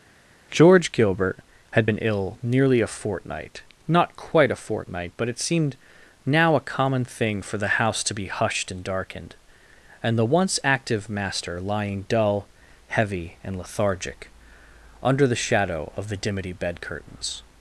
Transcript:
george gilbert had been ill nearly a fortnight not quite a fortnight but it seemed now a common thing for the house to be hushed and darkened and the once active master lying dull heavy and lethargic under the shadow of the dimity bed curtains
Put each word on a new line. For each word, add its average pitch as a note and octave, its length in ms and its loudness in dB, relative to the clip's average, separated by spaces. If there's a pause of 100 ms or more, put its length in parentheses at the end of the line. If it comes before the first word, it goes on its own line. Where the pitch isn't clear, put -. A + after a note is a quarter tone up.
(520)
george F3 400 8
gilbert F#2+ 460 0 (340)
had A2+ 140 4
been G#2+ 180 0
ill G2+ 400 -2
nearly B2+ 400 4
a G2+ 60 2
fortnight - 720 -8 (260)
not E3 280 2
quite D3 360 2
a G#2 40 0
fortnight F#2 600 -8
but A2+ 100 -2
it A#2+ 120 -6
seemed D#3+ 360 0 (500)
now D#3+ 300 4
a B2+ 60 2
common C3+ 440 0
thing G#2+ 360 -2
for - 160 -8
the G2+ 100 -2
house A2 360 0
to - 100 -4
be G2+ 120 -6
hushed - 440 -2
and F#2 140 -10
darkened F2+ 500 -8 (680)
and A#2 160 2
the A2+ 60 4
once E3+ 360 2
active B2 480 0
master F#2+ 520 -6
lying G2+ 480 -4
dull G#2 400 2 (400)
heavy G2 560 -4
and F#2+ 120 -6
lethargic F#2+ 720 -4 (720)
under C3+ 240 4
the A#2+ 120 0
shadow F2+ 580 0
of G2+ 140 -6
the G#2 80 -4
dimity G2 340 -4
bed F2 300 -6
curtains - 600 -12 (180)